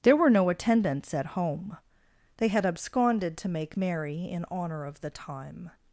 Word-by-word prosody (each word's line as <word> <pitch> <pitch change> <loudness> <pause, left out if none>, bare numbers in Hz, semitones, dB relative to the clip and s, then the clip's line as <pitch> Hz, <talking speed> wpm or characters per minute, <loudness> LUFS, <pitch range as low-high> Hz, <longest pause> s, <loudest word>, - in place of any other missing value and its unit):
There 255 +4 +9
were 315 -3 +7
no 190 -5 +6
attendants 180 -7 +1
at 140 +4 -4
home; 175 +3 -3 0.6
they 225 - +2
had 210 -2 +2
absconded 185 0 +1
to 195 +2 -5
make 155 0 -5
merry 170 -3 -3
in 175 -1 -5
honor 170 -5 -6
of 145 +1 -12
the 150 - -7
time. 145 +5 -13
175 Hz, 170 wpm, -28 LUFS, 155-205 Hz, 0.6 s, There